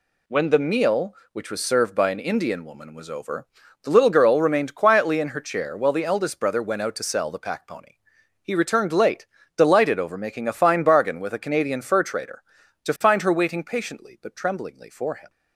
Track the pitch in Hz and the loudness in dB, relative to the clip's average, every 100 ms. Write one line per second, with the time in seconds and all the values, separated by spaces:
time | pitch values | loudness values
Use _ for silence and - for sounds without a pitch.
0 | _ _ _ 131 160 143 143 226 160 110 | _ _ _ -2 2 2 2 0 2 0
1 | 190 - _ 107 - 101 - 127 113 98 | -2 -12 _ -14 -10 -8 0 0 2 2
2 | 95 98 110 220 147 90 78 71 78 78 | 0 0 -4 -2 -2 -4 -8 -16 -16 -16
3 | 82 76 76 73 - _ _ _ - 190 | -12 -12 -8 -10 -10 _ _ _ 2 4
4 | 262 156 117 139 160 147 143 - 214 220 | 6 6 6 4 2 0 -4 0 4 4
5 | 165 156 147 143 - 104 73 90 135 147 | 2 -2 -4 -8 -8 -6 -6 -2 0 0
6 | 160 196 180 - 104 110 107 107 107 - | -2 -2 -4 -2 -2 -2 -4 -4 -4 -6
7 | - 104 78 87 - 80 - 95 _ _ | -6 -4 -4 -8 -8 -10 -10 -20 _ _
8 | _ _ _ _ - 185 170 226 196 165 | _ _ _ _ -4 -2 0 0 0 2
9 | 151 - - _ _ - 156 196 202 95 | 2 0 -14 _ _ 2 6 6 4 0
10 | 85 92 107 123 117 - 170 170 160 156 | -2 -6 -10 -6 -6 2 2 4 4 4
11 | 95 82 98 113 147 151 143 131 - 190 | 2 -6 -8 -8 -4 -2 -2 -6 0 0
12 | - 90 67 - _ _ _ _ - 147 | 0 -6 -8 -18 _ _ _ _ -6 0
13 | 214 214 180 170 170 170 160 240 - - | 2 2 0 0 0 -4 -6 -8 -8 -16
14 | - 123 117 - 180 190 98 65 57 - | -20 -18 -18 -6 -6 -6 -10 _ -20 -8
15 | 139 - - _ _ | -8 -8 -16 _ _